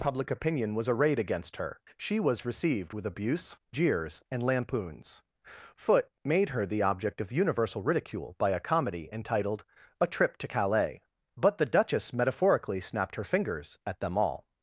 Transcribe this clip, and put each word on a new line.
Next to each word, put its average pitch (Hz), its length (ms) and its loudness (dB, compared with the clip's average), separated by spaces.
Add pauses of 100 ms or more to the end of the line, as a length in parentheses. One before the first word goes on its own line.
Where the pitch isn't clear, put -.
Public 131 300 -2
opinion 127 420 0
was 113 160 0
arrayed 131 300 4
against 92 380 -4
her; 82 220 -6 (160)
she - 240 -2
was 135 240 2
received 117 520 -2
with 107 120 -8
abuse, 107 520 -4 (160)
jeers, 120 580 0
and 123 100 -4
lampoons. 120 800 -2 (200)
Foote - 640 2 (160)
made 175 280 2
her 117 140 0
the 104 180 0
object 98 360 0
of 104 140 -6
universal 120 500 0
ridicule 107 560 -2
by 101 120 4
a 90 120 0
comedy 104 480 -2
entitled, 107 540 -2 (340)
"A 175 80 2
Trip - 300 0
to 151 100 -8
Calais." 101 560 0 (340)
But 180 200 4
the 135 160 0
Duchess 160 400 2
metaphorically 123 680 2
snapped - 380 -2
her 104 80 -4
fingers 107 600 -2
at 95 140 -6
them 90 180 -2
all. 87 300 0 (160)